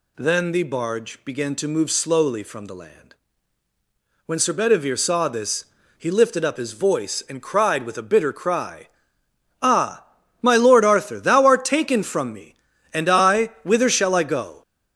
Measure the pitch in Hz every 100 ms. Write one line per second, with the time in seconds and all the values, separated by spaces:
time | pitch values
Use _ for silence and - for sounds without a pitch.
0 | _ - 131 175 175 175 160 131 117 113
1 | 110 - - 131 143 139 151 156 156 -
2 | 160 165 151 113 101 113 101 92 82 76
3 | 76 _ _ _ _ _ _ _ _ _
4 | _ _ - 160 175 160 226 202 139 123
5 | - 170 160 117 104 - - _ _ _
6 | 160 196 220 175 160 127 117 107 196 156
7 | 101 - - 135 - 196 214 147 117 113
8 | 110 214 147 - 180 170 104 85 - _
9 | _ _ _ _ _ _ 254 214 120 95
10 | _ _ _ _ 240 233 247 247 208 208
11 | 208 226 156 254 269 254 254 302 - 240
12 | 180 160 127 107 85 _ _ _ _ 160
13 | 165 185 190 208 220 - 165 226 247 -
14 | 190 185 147 143 95 76 _ _ _